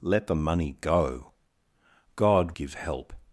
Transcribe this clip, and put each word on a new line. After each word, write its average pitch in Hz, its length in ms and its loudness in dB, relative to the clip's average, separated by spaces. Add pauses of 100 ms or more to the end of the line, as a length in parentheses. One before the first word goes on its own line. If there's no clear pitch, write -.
Let 104 220 0
the 90 100 0
money 78 460 0
go! 73 520 0 (800)
God 92 420 4
give 71 220 -10
help - 380 -8 (200)